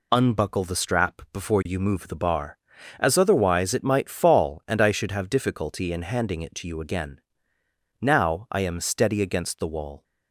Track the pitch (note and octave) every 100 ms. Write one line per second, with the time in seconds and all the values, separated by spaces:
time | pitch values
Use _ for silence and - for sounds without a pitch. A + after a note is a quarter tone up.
0 | _ B2 B2+ G#2+ G2+ G#2 F2+ F2+ - F2+
1 | F2+ - - G2 - G#2 F#2 F#2 G2 G2
2 | - D#2 F2 D#2+ D2 - _ - - -
3 | C#3 F3 F#3+ E3 G2 F2 F#2 B2 C3+ C3+
4 | - - F3 C3+ D2 D#2 - A2 G#2 G2
5 | G#2 G2 F#2+ C3+ G#2 - D2+ - F2+ E2+
6 | E2+ B2 A2+ E2 E2 - F2 D#2+ D#2 F2+
7 | D2+ C#2 _ _ _ _ _ _ _ _
8 | A#2+ D3 E2+ E2+ A2+ G2+ F#2 E2+ - -
9 | A2 G#2 G2 F#2 E2+ - E2+ D#2 D2 C#2+
10 | _ _ _